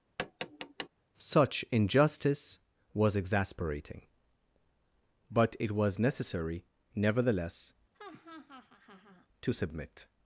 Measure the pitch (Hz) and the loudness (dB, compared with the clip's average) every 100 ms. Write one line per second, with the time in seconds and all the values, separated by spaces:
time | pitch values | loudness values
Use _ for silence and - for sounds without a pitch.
0 | _ - - _ - 302 - _ - _ | _ -12 -12 _ -16 -14 -18 _ -18 _
1 | _ _ - 160 131 - - 117 101 131 | _ _ 2 4 4 2 0 2 4 6
2 | 151 - 143 143 - - _ _ _ 104 | 4 2 -2 -2 -6 -10 _ _ _ 2
3 | 107 98 90 101 98 - 85 73 - - | 2 2 0 0 0 -4 -6 -6 -8 -18
4 | _ _ _ _ _ _ _ _ _ _ | _ _ _ _ _ _ _ _ _ _
5 | _ _ _ 113 113 - 113 104 104 95 | _ _ _ 2 2 2 -2 2 2 2
6 | 123 - 131 90 80 85 _ _ _ - | 0 0 -2 -2 -4 -6 _ _ _ 0
7 | 104 113 123 98 85 - - _ _ _ | 2 2 2 0 -4 -8 -12 _ _ _
8 | 403 - 330 320 262 262 _ 214 - 190 | -18 -18 -18 -20 -18 -20 _ -20 -20 -20
9 | 208 185 _ _ - 117 87 78 73 - | -20 -20 _ _ -6 -4 -6 -8 -12 -16
10 | - _ | -20 _